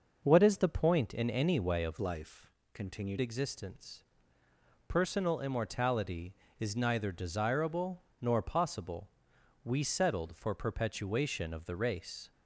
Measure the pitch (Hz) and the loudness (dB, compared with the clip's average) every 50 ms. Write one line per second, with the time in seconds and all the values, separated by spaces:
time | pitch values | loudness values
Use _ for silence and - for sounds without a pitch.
0 | _ _ _ _ - 143 151 180 202 214 196 - - 170 - - - 165 180 165 | _ _ _ _ 6 8 8 10 10 8 6 4 0 0 2 2 4 4 4 4
1 | 113 - - - 117 117 107 120 143 175 180 127 90 90 87 85 85 80 78 - | 2 0 -2 -2 -2 0 2 2 2 2 2 2 2 2 2 2 0 -2 -2 -2
2 | 104 90 87 78 73 - - - - - _ _ _ _ _ - 104 92 - - | -4 -2 -2 -4 -8 -12 -16 -20 -20 -20 _ _ _ _ _ -8 -8 -8 -6 -6
3 | 101 98 98 101 127 117 113 120 139 - - - 107 92 92 - - - - - | -4 -4 -2 -2 -4 -4 -2 -4 -4 -4 -6 -10 -10 -12 -12 -14 -18 -18 -18 -20
4 | _ _ _ _ _ _ _ _ _ _ _ _ _ _ _ _ _ _ - 170 | _ _ _ _ _ _ _ _ _ _ _ _ _ _ _ _ _ _ 0 0
5 | 185 - - 202 185 175 165 127 131 135 131 120 110 - - - 123 127 127 113 | 0 2 0 0 0 0 0 0 -2 -2 -2 -2 -2 -2 -2 0 0 2 2 0
6 | 98 90 90 85 85 90 - _ - - _ _ 117 104 101 120 123 120 117 113 | -2 -2 -4 -6 -8 -10 -14 _ -20 -20 _ _ -6 -4 -2 0 0 2 2 0
7 | 104 101 90 87 92 85 82 107 107 117 131 147 160 160 160 175 180 185 180 175 | 0 -2 -4 -4 -6 -4 -2 0 0 0 0 0 -2 -2 -2 -4 -4 -4 -6 -10
8 | _ _ _ _ 123 120 120 113 98 - - 170 175 156 - - 87 80 85 87 | _ _ _ _ 0 2 2 2 0 0 0 0 0 0 -2 -8 -8 -6 -8 -8
9 | 98 - _ _ _ _ _ _ _ _ _ _ _ 117 127 147 143 - - - | -10 -16 _ _ _ _ _ _ _ _ _ _ _ -2 -2 0 0 -2 0 2
10 | 185 175 117 90 80 80 82 - - 113 98 - - 113 101 - 113 107 - - | 2 2 2 0 -4 -6 -10 -6 -4 -4 -2 -2 -2 -4 -2 -2 -4 -2 -2 -4
11 | 104 95 104 123 147 139 - - 85 80 82 80 80 - 87 87 113 123 101 85 | -4 -2 0 0 0 -2 -2 -4 -4 -4 -4 -6 -6 -6 -4 -2 -2 -2 -2 -4
12 | - - - - - - _ _ _ | -8 -12 -14 -14 -16 -20 _ _ _